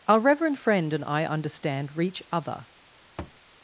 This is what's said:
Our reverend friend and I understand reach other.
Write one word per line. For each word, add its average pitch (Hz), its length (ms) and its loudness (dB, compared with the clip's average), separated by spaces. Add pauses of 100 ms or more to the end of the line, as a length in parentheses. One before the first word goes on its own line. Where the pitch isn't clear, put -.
Our 220 120 6
reverend 285 380 2
friend 175 380 2
and 147 100 -4
I 151 220 0
understand 147 720 -4
reach 180 360 -2
other. 151 360 -4 (960)